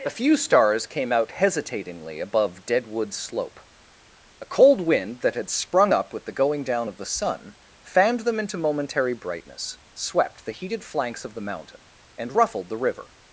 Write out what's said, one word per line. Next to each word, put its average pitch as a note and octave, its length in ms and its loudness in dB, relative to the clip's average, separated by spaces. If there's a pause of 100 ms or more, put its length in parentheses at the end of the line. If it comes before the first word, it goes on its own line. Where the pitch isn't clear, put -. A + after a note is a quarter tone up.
A - 180 -6
few D4 140 4
stars A2+ 520 4
came B2+ 240 -4
out A#2 180 2
hesitatingly F2 880 -4
above F#2+ 460 0
Deadwood A2+ 480 -2
Slope. - 460 -8 (840)
A - 60 -14
cold B3+ 340 8
wind B2 400 0
that A2+ 140 2
had A2 120 -6
sprung F#3+ 460 4
up G2+ 220 2
with G#2+ 120 -8
the A2 60 -6
going C#3+ 320 0
down A#2+ 260 -2
of F#2+ 120 -8
the G2 80 -10
sun - 480 -6 (280)
fanned A3 380 2
them A3+ 180 -2
into G#3 200 -6
momentary D3 560 0
brightness, E2+ 640 -8 (160)
swept - 500 -2
the A2+ 80 -6
heated F#3 320 -8
flanks B2 400 -4
of A2+ 80 -10
the A2 80 -12
mountain, F#2+ 400 -10 (380)
and B2 180 -6
ruffled G#2+ 360 0
the A2+ 80 -6
river. A#2 360 -4 (180)